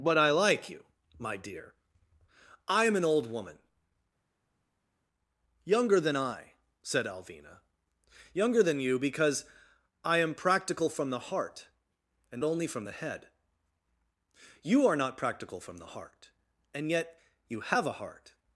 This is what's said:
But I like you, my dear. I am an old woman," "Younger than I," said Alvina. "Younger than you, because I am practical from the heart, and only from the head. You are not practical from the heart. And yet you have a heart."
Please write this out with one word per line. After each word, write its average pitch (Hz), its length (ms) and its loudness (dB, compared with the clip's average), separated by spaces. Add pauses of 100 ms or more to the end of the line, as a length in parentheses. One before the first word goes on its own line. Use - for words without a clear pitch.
But 160 160 4
I 151 140 6
like 180 360 2
you, - 180 -16 (340)
my 110 180 -6
dear. 95 360 -14 (920)
I 214 180 4
am 220 100 4
an 180 100 2
old 151 240 4
woman," 110 300 -10 (2000)
"Younger 202 380 4
than 151 160 0
I," 123 360 -4 (280)
said 123 240 -2
Alvina. 90 540 -12 (760)
"Younger 220 300 4
than 151 180 2
you, 127 160 2
because 143 480 0 (580)
I 165 140 0
am 160 160 0
practical 175 560 0
from 139 220 -4
the 120 180 -6
heart, 143 380 -6 (640)
and 120 120 -10
only 165 240 -2
from 113 180 -8
the 101 140 -12
head. 135 300 -10 (1400)
You 247 240 4
are 165 80 4
not 131 260 -2
practical 104 380 -6
from 90 180 -14
the 80 160 -16
heart. - 380 -16 (420)
And 151 160 -4
yet 165 300 -2 (280)
you 110 120 -8
have 196 260 0
a 127 140 -6
heart." 87 340 -14 (220)